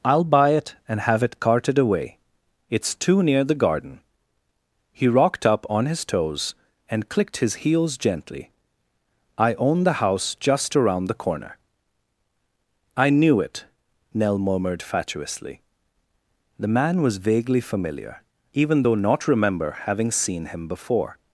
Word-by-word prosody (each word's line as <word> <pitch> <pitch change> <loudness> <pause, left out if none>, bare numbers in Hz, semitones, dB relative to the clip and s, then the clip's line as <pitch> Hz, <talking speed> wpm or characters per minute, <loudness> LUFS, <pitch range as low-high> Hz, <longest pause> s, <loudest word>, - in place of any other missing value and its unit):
"I'll 145 +5 +4
buy 145 -3 +5
it 150 0 -1
and 110 -1 -3
have 115 +1 +2
it 125 - -2
carted 120 +4 +2
away. 125 -7 +1 0.5
It's - - -1
too 185 +2 +3
near 140 -6 +3
the 155 +3 0
'Garden.'" 80 - -1 0.9
He 130 - 0
rocked 130 +7 +3
up 110 -1 +3
on 105 +3 0
his 160 +3 -3
toes 75 -2 -2 0.3
and 110 -1 -4
clicked 205 -1 -1
his 120 -6 -2
heels 160 -2 +1
gently. 85 -10 -4 0.9
"I 115 +2 +3
own 155 +8 +2
the 180 -6 +2
house 95 0 0
just 140 +2 0
around 95 -10 +2
the - - -5
corner." - - -6 1.4
"I 130 +2 +5
knew 145 +1 +5
it," - - -6 0.5
Nell 105 -2 +1
murmured 95 -2 -2
fatuously. - - -6 1.0
The 105 - -4
man 145 +11 +2
was 105 -9 -1
vaguely 115 +3 +2
familiar, 90 -11 -7 0.3
even 150 0 +2
though 120 -2 +3
not 100 0 0
remember 95 -8 +1
having 115 +3 -3
seen 90 -6 -1
him 85 +1 -11
before. 90 +1 -4
115 Hz, 145 wpm, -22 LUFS, 100-145 Hz, 1.4 s, buy